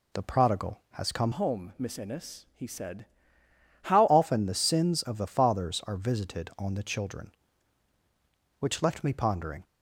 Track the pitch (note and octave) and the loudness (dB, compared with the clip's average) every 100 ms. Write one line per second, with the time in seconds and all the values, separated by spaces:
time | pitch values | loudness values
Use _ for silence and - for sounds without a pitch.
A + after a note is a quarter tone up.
0 | _ - - - B2 G2 F2 - _ - | _ -8 -2 4 4 4 -4 -10 _ -8
1 | - - A#2 B2 F#3+ G#2+ F2+ - B2+ - | -6 0 -2 0 -2 -2 -8 -8 -8 -6
2 | G2+ D3 - - _ _ B2 - F#2+ F#2+ | -8 -8 -10 -18 _ _ -12 -8 -10 -10
3 | A#2+ _ _ _ _ _ _ _ - F#3+ | -16 _ _ _ _ _ _ _ 4 6
4 | A3 D3+ D#3+ A#2 G2 F#2 - E3 F3 E3 | 8 6 6 0 0 0 0 2 2 0
5 | - G#2+ G2 - B2+ G2 E2+ D#2 - G2 | -4 -6 -2 4 4 4 -2 -6 -6 -4
6 | G#2+ A#2 F#2+ E2+ E2 - G2 G2 - - | -2 -2 -2 -8 -10 -6 -4 -4 -4 -6
7 | G2 - - _ _ _ _ _ _ _ | -6 -8 -14 _ _ _ _ _ _ _
8 | _ _ _ _ _ _ C#3 - D#3+ - | _ _ _ _ _ _ -4 2 0 2
9 | C#3+ C3+ A2+ F#2 E2 D#2 - _ | -2 2 2 2 -4 -8 -12 _